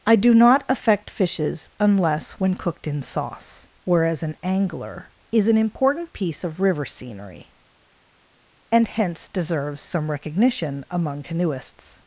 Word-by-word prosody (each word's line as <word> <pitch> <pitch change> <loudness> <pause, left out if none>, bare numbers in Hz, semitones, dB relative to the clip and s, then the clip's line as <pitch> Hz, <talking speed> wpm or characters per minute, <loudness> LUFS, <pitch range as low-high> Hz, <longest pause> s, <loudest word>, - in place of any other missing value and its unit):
I 225 +2 +7
do 235 +3 +5
not 240 +4 +8
affect 220 -5 +1
fishes 165 -4 -2
unless 185 -7 +2
when 190 -1 0
cooked 170 -3 -5
in 145 -2 -3
sauce; - - -8 0.2
whereas 165 -3 +2
an 155 -1 -4
angler 185 -2 -3 0.2
is 220 -2 +3
an 225 -1 +5
important 270 +10 0
piece 175 -5 -5
of 170 -1 -6
river 185 -7 +1
scenery, 100 -8 -11 1.2
and 230 0 +5
hence 185 -8 -3
deserves 150 -5 -3
some 155 -3 -3
recognition 155 - -1
among 150 -5 -3
canoeists. 165 -5 -5
175 Hz, 135 wpm, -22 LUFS, 155-210 Hz, 1.2 s, not